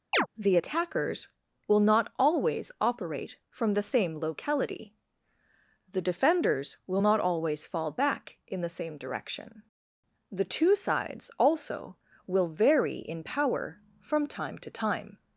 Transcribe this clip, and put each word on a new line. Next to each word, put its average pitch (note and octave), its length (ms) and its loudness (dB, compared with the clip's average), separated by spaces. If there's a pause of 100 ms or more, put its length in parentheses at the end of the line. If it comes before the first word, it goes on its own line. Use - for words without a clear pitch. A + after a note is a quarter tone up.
(380)
The G3 180 4
attackers F#3 720 0 (400)
will G#3 120 6
not G#3+ 380 4
always B3 540 2 (100)
operate F#3 560 -4 (120)
from G#3+ 240 0
the G3+ 80 2
same F3 360 2
locality, - 760 -4 (1000)
the F#3 100 0
defenders F#3+ 760 2 (100)
will F#3+ 140 0
not G#3 200 4
always D#3+ 460 -2
fall E3 240 -4
back - 560 -4
in F#3 160 -6
the E3+ 80 -4
same E3 260 -6
direction; - 680 -10 (680)
the F#3 160 -2
two F#4 280 4
sides, - 640 0
also, - 580 0 (300)
will F3+ 220 2
vary F3+ 520 2
in E3 220 -8
power A#3 600 -4 (180)
from D4+ 260 0
time D3+ 300 -8
to - 140 -10
time. - 480 -4 (180)